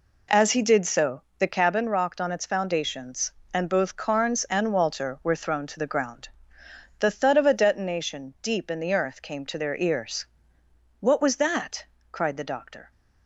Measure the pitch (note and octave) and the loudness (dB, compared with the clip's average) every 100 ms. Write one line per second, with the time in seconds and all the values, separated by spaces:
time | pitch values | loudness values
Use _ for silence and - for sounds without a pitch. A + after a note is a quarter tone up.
0 | _ _ - G#3 G#3+ B3+ G#3+ G#3+ F3+ - | _ _ 2 4 6 2 6 4 4 0
1 | D3 C3 _ _ F#3+ - F3 G3+ A#3 G3 | 0 -2 _ _ -2 2 2 2 0 0
2 | F3+ - F3+ F3 - F#3+ F#3+ E3 D3 C3+ | -2 -4 -6 -6 -4 -4 0 -2 -2 -8
3 | B2+ B2+ - - - F3+ F3+ F#3+ F#3+ - | -12 -8 -8 -10 -6 -4 0 2 0 -2
4 | - A3 A#3 A#3+ - G3 A3 G3 D#3+ - | 0 0 2 -2 -2 0 2 2 2 0
5 | C3+ C3+ E3 D#3+ - D3+ C#3+ - D3+ D3 | -6 -4 -2 -2 -2 -4 -4 -6 -4 -4
6 | B2 A#2+ - _ - - - - - _ | -4 -10 -20 _ -20 -20 -20 -20 -20 _
7 | G#3 - C4 C#4+ C#4+ A3 G#3 G3+ F#3 F3 | 0 4 4 6 4 4 4 2 -4 -4
8 | - C#3+ C3+ - A3 A3 - E3 E3 F#3+ | -6 -10 -14 -10 -4 -4 -4 -6 -2 0
9 | C3+ - - C#3+ C3+ D#3+ D3+ - F3 C#3+ | -2 -8 -12 -12 -10 -6 -4 -2 -2 -2
10 | A2+ - - _ _ _ _ _ _ _ | -4 -10 -10 _ _ _ _ _ _ _
11 | G#3+ D4 C#4+ - D4+ E4+ - - - _ | 0 2 2 0 -2 -2 -6 -12 -16 _
12 | _ - D#3+ C#3+ C#3+ B2+ - - - _ | _ -4 -4 -2 -8 -8 -10 -20 -20 _
13 | _ _ | _ _